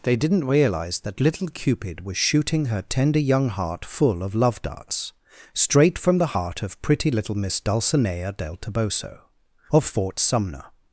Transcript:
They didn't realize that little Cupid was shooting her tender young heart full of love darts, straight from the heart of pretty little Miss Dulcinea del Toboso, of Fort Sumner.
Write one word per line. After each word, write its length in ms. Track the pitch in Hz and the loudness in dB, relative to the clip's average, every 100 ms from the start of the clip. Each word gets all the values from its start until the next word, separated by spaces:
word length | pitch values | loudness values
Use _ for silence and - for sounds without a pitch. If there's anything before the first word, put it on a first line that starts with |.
They 120 | - | 0
didn't 320 | 120 156 196 131 | 0 2 2 4
realize 520 | 143 135 82 85 - | 4 4 2 -4 -6
that 180 | 104 101 | -8 0
little 280 | 135 - 180 | 0 0 -8
Cupid 560 | - - 120 98 82 | -2 -2 0 -4 -8
was 140 | 95 92 | -8 -2
shooting 480 | - 147 147 160 | 0 0 0 -2
her 160 | 143 107 | 0 -4
tender 380 | - - 143 151 | -2 0 2 2
young 300 | 139 131 131 | 2 2 2
heart 360 | 98 85 85 | -2 -4 -4
full 380 | - - 139 87 | -10 2 2 2
of 100 | 95 | -2
love 280 | 110 123 110 | 2 2 2
darts, 520 | - - - - - _ _ - - | -8 -8 -8 -8 -8 _ _ -20 -10
straight 460 | - - 143 170 180 | -4 2 6 6 4
from 180 | 180 180 | 2 2
the 100 | 160 | 2
heart 280 | 95 87 - | -2 -4 -6
of 180 | 101 - | -8 -6
pretty 300 | - 147 156 | 0 2 2
little 240 | 113 104 | 0 -2
Miss 240 | 104 95 - | -4 -4 -4
Dulcinea 720 | - 110 - 151 107 87 92 98 | 0 0 2 2 2 -2 -6 -6
del 200 | 80 85 | -8 -8
Toboso, 680 | - 104 107 - - - _ _ _ _ _ | -6 -2 -2 -4 -10 -16 _ _ _ _ _
of 120 | 151 | 2
Fort 340 | - - 95 - | 2 -2 -2 -4
Sumner. 460 | - 120 98 69 - _ _ | -2 -2 -2 -8 -18 _ _